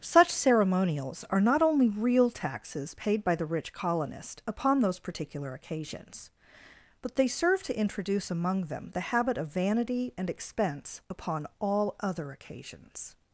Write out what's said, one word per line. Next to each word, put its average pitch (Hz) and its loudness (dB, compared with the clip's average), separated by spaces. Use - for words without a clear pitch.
Such - 6
ceremonials 185 2
are 190 2
not 247 4
only 302 6
real 240 4
taxes - -8
paid 208 -2
by 175 2
the 160 -4
rich 156 -4
colonist 151 -4
upon 269 0
those 190 2
particular 143 -8
occasions, - -10
but - -6
they 262 4
serve 370 2
to - -4
introduce 202 -2
among 180 0
them 147 -10
the 180 -4
habit 233 0
of 151 -6
vanity 233 -2
and 185 -4
expense - -4
upon 156 -6
all 202 0
other 165 -4
occasions. - -16